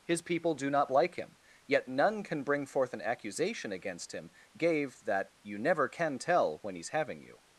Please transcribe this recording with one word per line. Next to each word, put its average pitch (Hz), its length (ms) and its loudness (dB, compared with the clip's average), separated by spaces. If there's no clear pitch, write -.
His 170 160 2
people 165 340 0
do 135 140 -2
not 139 220 2
like 156 240 4
him, - 220 -10
yet 135 200 4
none 175 360 2
can 151 200 -4
bring 143 220 0
forth 131 280 0
an 113 80 -10
accusation 117 720 -4
against 90 420 -8
him, 85 180 -10
gave, 151 480 0
that 98 260 0
"You 104 140 -8
never 143 300 2
can 147 320 -2
tell 120 440 2
when 95 120 -6
he's 85 160 -10
having 113 320 -4
you." 60 200 -20